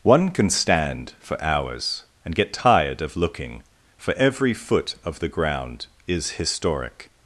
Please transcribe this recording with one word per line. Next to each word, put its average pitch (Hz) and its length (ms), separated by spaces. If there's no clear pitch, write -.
One 165 280
can 104 180
stand 71 720
for - 220
hours 69 600
and 85 80
get 101 200
tired 80 500
of 76 120
looking 65 460
for - 180
every 135 360
foot - 440
of 82 140
the 82 80
ground 69 580
is 87 240
historic. 78 800